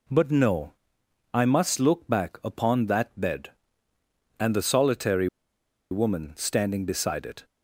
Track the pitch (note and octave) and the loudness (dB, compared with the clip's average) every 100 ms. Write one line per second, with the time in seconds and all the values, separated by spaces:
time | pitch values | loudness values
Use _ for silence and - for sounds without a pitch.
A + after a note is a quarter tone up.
0 | _ C3+ D3 D3 B2 E2+ D2 _ _ _ | _ 2 4 4 4 2 -4 _ _ _
1 | _ _ _ A#2 B2 C#3+ F3+ - C3+ E3+ | _ _ _ 0 2 2 0 2 2 2
2 | - A2+ F2 - G#2+ - A2+ B2 G#2+ G#2 | 0 -2 -2 -8 -10 -2 0 0 0 0
3 | A#2+ - F#2+ C#2+ - _ _ _ _ _ | -2 -4 -4 -4 -10 _ _ _ _ _
4 | _ _ _ _ A2+ G#2 - C3 C#3 A#2+ | _ _ _ _ -2 -2 0 2 2 0
5 | G#2+ F#2+ F#2 _ _ _ _ _ _ F#2+ | 0 0 0 _ _ _ _ _ _ -2
6 | A2+ F2+ D2+ D#2 - A2 G2+ G2 F#2 F#2 | -2 -2 -8 -10 -4 -2 -2 -2 -4 -4
7 | - D2+ - - _ _ | -4 -4 -8 -16 _ _